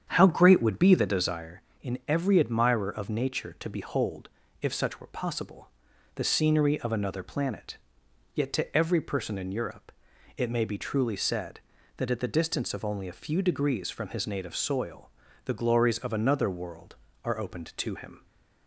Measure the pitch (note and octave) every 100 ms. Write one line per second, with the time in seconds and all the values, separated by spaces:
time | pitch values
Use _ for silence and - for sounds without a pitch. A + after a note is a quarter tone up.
0 | - - F#3 D3+ F3+ F#3 A2+ F#2+ F#3+ D#3+
1 | G2+ G2 F#2 E2+ E2 E2+ _ _ C3+ B2
2 | - E3 F3+ G3 A2 A2+ A#2+ A#2 G2 G#2+
3 | G2+ A2 C3 - F2 - G#2+ G#2 - C3+
4 | A2 D#2+ - _ _ _ C#3 - C3 -
5 | - - F3+ - - - - _ _ _
6 | _ - B2 - D#3 D3+ D3 D3 A2 G#2+
7 | G2+ F#2+ - D3 C#3 G#2+ - - _ _
8 | _ _ _ - C3+ - - D3+ E3 E3+
9 | D#3+ G#2+ - G2 F#2 G2+ G#2+ - - _
10 | _ _ - - A#2+ A#2+ G#2+ G2+ - C#3
11 | A#2+ G2+ - A2+ F2 - _ _ _ -
12 | A#2+ B2 B2 D3+ D#3+ D#3 - G2+ G#2+ G#2
13 | F#2 - - D#3+ F3+ C3+ C#3+ A2+ - -
14 | G#2+ A2 A2 G2+ F2+ - - C3+ F#2 D#2+
15 | - _ _ - - A#2 A#2 A#2 A#2+ A2
16 | B2 A2 A#2 C#3 A2 F2 F2+ E2 - -
17 | _ _ A#2+ A2 G2+ - - - A2+ F#2+
18 | F#2 - _ _ _ _